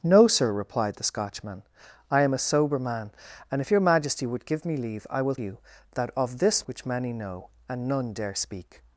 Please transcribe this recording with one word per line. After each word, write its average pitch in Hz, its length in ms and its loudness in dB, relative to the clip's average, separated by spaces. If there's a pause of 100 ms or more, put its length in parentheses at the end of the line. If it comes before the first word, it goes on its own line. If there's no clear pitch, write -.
"No, 196 240 10
sir," 127 240 2
replied 104 440 -2
the - 80 -12
Scotchman, 101 580 -8 (480)
"I 139 140 4
am 139 100 2
a 131 140 -4
sober 147 320 2
man; 117 320 -6 (400)
and 139 100 -2
if 131 80 -6
your 202 120 4
majesty 160 440 2
would 120 220 -6
give 156 180 -4
me 165 100 -4
leave, 113 360 -6
I 131 100 -2
will 135 180 0
you 101 200 -8 (360)
that 123 220 -2
of 127 220 -4
this 202 280 0
which - 200 -12
many 123 280 -4
know, 95 360 -10 (180)
and 123 200 -6
none 131 260 -2
dare 98 220 -6
speak." - 480 -10 (140)